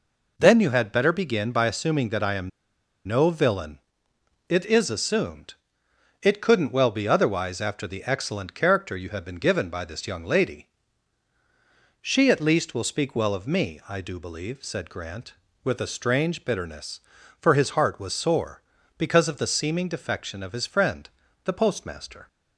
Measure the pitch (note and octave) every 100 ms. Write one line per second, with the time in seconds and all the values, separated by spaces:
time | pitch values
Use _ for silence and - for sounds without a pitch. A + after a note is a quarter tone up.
0 | _ _ _ _ E3 A#3 F3+ B2 G#2+ A#2+
1 | C#3 E3+ E3+ A2 G#2+ A#2+ A2+ - D#3+ D3+
2 | A2+ G#2 G2+ G2 F#2 _ _ _ _ _
3 | F#2+ A#2 E3 D#3+ C#3 G2 D#2 D2+ _ _
4 | _ _ _ _ _ F3 F#3 A3 F3 G#2+
5 | - G#3+ A2+ D2+ - - _ _ _ _
6 | _ _ G3 G3+ - A3+ C#3 C3 B2+ G#2+
7 | G#2 F3+ D#3+ F#2 F#2 F2+ G#2 - G2+ F#2+
8 | - C3 - G#2 F#2+ - E3+ F#3+ F#3+ F#2
9 | F2 G2+ F2+ F2+ D3+ F#3 F2+ F2 F2 -
10 | - F2+ E2+ E3 F3+ D2 _ _ _ _
11 | _ _ _ _ _ _ _ _ _ _
12 | - - C4+ F#3+ D#3 D#3+ - A#2+ - -
13 | C3+ A2+ G#2+ G2 G#2+ F#3 A2 D#2 - G2
14 | F#2 F2+ F2 E2 F#2+ C#3 - G2+ E2+ F#2
15 | E2 G2 - _ _ _ C3 B2+ B2 -
16 | A#2+ B2+ E3 E3 - G2+ E2+ D2+ - -
17 | _ - - _ F3 C#3+ C3+ - B2+ -
18 | F#2+ - D#3+ D#3 D2 - _ _ _ _
19 | D#3+ E3+ D#3+ C#3 A2+ - D3+ E3+ F3+ E3+
20 | - G#2 - G2 F#2+ A#2+ - G3 F3 D2+
21 | - _ _ _ - F#3 A3 - - C#2+
22 | - - - _ _